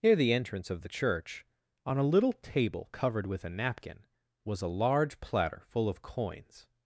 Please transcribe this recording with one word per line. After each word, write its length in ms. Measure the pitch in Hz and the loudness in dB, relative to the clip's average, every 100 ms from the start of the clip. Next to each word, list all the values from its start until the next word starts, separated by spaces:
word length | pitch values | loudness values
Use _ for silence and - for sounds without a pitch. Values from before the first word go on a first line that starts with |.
Near 120 | 220 | 6
the 180 | 202 123 | 6 6
entrance 380 | 123 120 98 - | 2 0 -6 -6
of 100 | 87 | -8
the 80 | - | -6
church, 560 | - 127 85 - - - _ _ _ | -2 0 0 -4 -16 -18 _ _ _
on 140 | - 135 | -4 0
a 140 | 139 | 4
little 200 | 180 247 | 4 4
table 560 | - - 143 113 85 - | -2 -4 0 0 -2 -10
covered 360 | - 131 110 95 | -2 -2 0 -4
with 160 | 95 | -6
a 80 | 85 | -6
napkin, 560 | 90 127 120 - - _ _ _ _ | -4 -4 -6 -12 -16 _ _ _ _
was 200 | 104 98 | -8 -4
a 160 | 92 90 | -4 0
large 400 | 120 143 151 - | 2 2 0 -4
platter 420 | - 107 80 - - | -4 0 0 -4 -6
full 200 | 117 110 | -2 0
of 140 | - | -2
coins. 680 | - - 110 78 - - - _ | -10 -6 -6 -6 -18 -20 -20 _